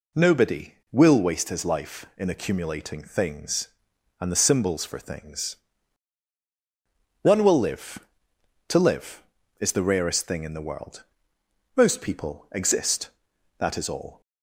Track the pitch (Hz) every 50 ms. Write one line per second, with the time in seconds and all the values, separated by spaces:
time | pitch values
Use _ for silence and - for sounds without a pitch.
0 | _ _ _ 151 170 180 165 127 113 - 85 73 - - _ _ _ _ - 117
1 | 160 160 147 117 90 87 80 - - - 95 85 - 87 80 73 71 - - -
2 | - - _ - 95 92 85 - - - 101 92 85 80 78 76 - - - 76
3 | - - - - 98 80 73 73 - - - - - _ _ _ _ _ _ _
4 | _ _ _ _ 92 90 87 - - - 143 131 104 92 82 76 - - - 67
5 | - - 71 - - 76 71 - - - - _ _ _ _ _ _ _ _ _
6 | _ _ _ _ _ _ _ _ _ _ _ _ _ _ _ _ _ _ _ _
7 | _ _ _ _ _ 165 202 214 208 202 175 139 101 80 67 - - - - -
8 | _ _ _ _ _ _ _ _ _ _ _ _ _ _ - 170 185 143 80 65
9 | - - - - _ _ _ _ _ _ _ _ 107 - - 101 90 95 98 92
10 | 87 85 78 - - - 92 82 80 78 78 78 76 78 71 - - - - -
11 | - _ _ _ _ _ _ _ _ _ _ _ _ _ _ - 247 196 - -
12 | - 107 92 - - 76 73 - _ _ - 101 95 - - - - - - -
13 | - - _ _ _ _ _ _ _ _ _ _ - 82 - - - - 76 65
14 | - - - _ _ _ _ _